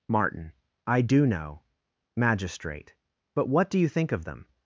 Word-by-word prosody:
Martin. 90 Hz, -7 st, -1 dB, 0.3 s
"I 120 Hz, +2 st, +3 dB
do 135 Hz, +4 st, +5 dB
know." 80 Hz, -, -3 dB, 0.5 s
Magistrate. 95 Hz, -10 st, -2 dB, 0.4 s
"But -, -, +1 dB
what 165 Hz, +9 st, +3 dB
do 190 Hz, -, +1 dB
you 170 Hz, -, +4 dB
think 160 Hz, +1 st, -2 dB
of 80 Hz, -, -3 dB
them?" 70 Hz, -6 st, -13 dB
115 Hz, 155 wpm, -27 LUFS, -, 0.5 s, do